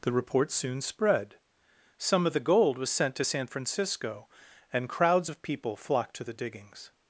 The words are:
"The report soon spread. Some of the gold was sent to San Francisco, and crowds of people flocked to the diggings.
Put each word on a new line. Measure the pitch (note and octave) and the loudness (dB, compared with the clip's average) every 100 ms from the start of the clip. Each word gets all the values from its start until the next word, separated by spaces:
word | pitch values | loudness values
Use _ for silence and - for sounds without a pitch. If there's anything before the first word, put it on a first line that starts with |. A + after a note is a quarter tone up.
"The | - | 0
report | B2 A#2+ C3 D3+ | 0 0 0 0
soon | - C3 C3 | -2 -4 -6
spread. | - - G#3+ C#3 G#2 - _ _ _ _ _ _ | -8 0 2 2 0 -16 _ _ _ _ _ _
Some | - F#3+ | 2 2
of | E3+ | 2
the | D3 | 0
gold | B2 G3 F3+ B2 | 4 4 4 2
was | C3 | -4
sent | - C#3+ - | 0 0 0
to | |
San | C#3 C#3+ B2+ | -2 -2 -4
Francisco, | C#3 B2+ - F#3+ - A#2+ G#2 - - - - _ | -6 -6 -4 -4 -4 -6 -8 -16 -20 -20 -20 _
and | B2 B2 | -4 -4
crowds | - E3+ F3+ E3 | 2 4 4 0
of | D3+ | -10
people | - C#3+ A#2 G#2 | -6 -4 -4 -6
flocked | - C3+ A2+ - | 0 0 0 -8
to | |
the | A#2+ | -10
diggings. | A2 A#2+ G#2+ G2+ - - _ | -8 -8 -8 -18 -20 -20 _